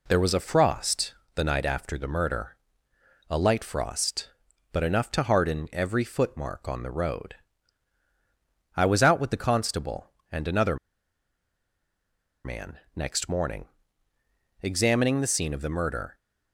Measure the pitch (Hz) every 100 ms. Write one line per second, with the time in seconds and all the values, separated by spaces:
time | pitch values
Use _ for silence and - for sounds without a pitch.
0 | - 90 92 92 - 160 131 - - -
1 | - - _ - 78 69 69 65 - 69
2 | 67 80 82 62 - _ _ _ _ _
3 | _ _ _ 82 98 113 - 73 55 -
4 | - - - _ _ _ _ 85 82 104
5 | - - 131 101 82 78 78 85 90 117
6 | 120 - - - 69 50 - 64 62 69
7 | 85 50 - - _ _ _ _ _ _
8 | _ _ _ _ _ _ _ - 92 101
9 | 135 170 135 104 - 117 - - 64 50
10 | - _ _ 80 78 95 101 78 _ _
11 | _ _ _ _ _ _ _ _ _ _
12 | _ _ _ _ 65 57 87 82 _ -
13 | 69 - - 87 78 52 - _ _ _
14 | _ _ _ _ _ _ 101 90 113 120
15 | 127 135 139 - 80 71 76 82 82 64
16 | 50 - _ _ _